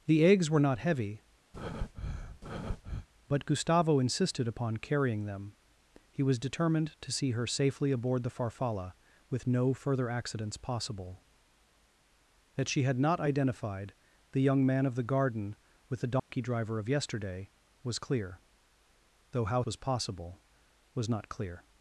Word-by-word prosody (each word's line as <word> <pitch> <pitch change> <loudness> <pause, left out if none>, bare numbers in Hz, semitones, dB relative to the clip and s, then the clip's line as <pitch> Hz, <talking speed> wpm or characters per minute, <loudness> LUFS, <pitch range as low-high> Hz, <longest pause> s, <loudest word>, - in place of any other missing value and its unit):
The 155 0 +8
eggs 180 -3 +8
were 155 -1 +5
not 140 -3 +4
heavy, 115 -11 -1 2.1
but 145 -2 0
Gustavo 160 +1 +4
insisted 130 +1 +2
upon 110 0 -3
carrying 125 -6 0
them; 100 0 -9 0.6
he - - -3
was 135 -2 +4
determined 155 +5 +1
to 130 - -8
see 130 +3 +1
her 120 0 -2
safely 140 +2 +2
aboard 125 -1 +1
the 125 - -3
Farfalla, 115 -6 -4 0.4
with 130 0 -3
no 125 +1 +4
further 130 -1 0
accidents 110 -3 -4
possible. 95 -5 -6 1.3
That 135 -1 -1
she 145 - +2
had 130 -1 +2
not 165 +5 +4
identified 115 -9 -1 0.4
the 135 - +3
young 135 0 +5
man 130 +1 +4
of 135 - 0
the 130 0 -1
garden 115 -5 0 0.3
with 130 - -5
the 130 - 0
donkey 130 +1 -1
driver 115 -2 -2
of 110 +1 -5
yesterday 105 -9 -2 0.3
was 120 -4 -2
clear 100 -10 -3 0.9
though 120 -2 0
how 125 0 +1
was 110 -5 -5
possible, 100 -8 -4 0.5
was 120 -3 -2
not 110 -4 -2
clear. 85 -5 -8
125 Hz, 145 wpm, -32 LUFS, 110-135 Hz, 2.1 s, The